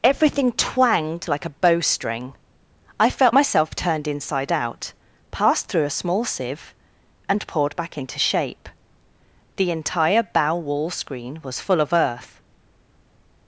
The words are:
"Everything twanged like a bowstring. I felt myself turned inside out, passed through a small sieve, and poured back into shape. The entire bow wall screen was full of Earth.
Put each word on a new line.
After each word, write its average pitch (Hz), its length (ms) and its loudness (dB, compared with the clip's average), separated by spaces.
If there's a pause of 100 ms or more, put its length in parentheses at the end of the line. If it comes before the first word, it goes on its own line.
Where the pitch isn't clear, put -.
"Everything 277 500 2
twanged 170 720 0
like 151 180 -2
a 156 100 -8
bowstring. 135 800 0 (640)
I 233 120 4
felt 247 240 2
myself 226 440 2
turned 160 320 -2
inside 143 460 -4
out, 127 400 -4 (380)
passed - 380 2
through 160 160 2
a 143 160 -4
small 196 260 -2
sieve, - 480 -8 (560)
and 202 180 0
poured 147 280 0
back 165 200 -6
into 131 220 -6
shape. - 500 -2 (880)
The 185 140 2
entire 170 520 2
bow 160 340 0
wall 151 340 -2
screen 131 520 -8
was 131 200 -8
full 175 180 2
of 151 140 2
Earth. 127 480 0 (1040)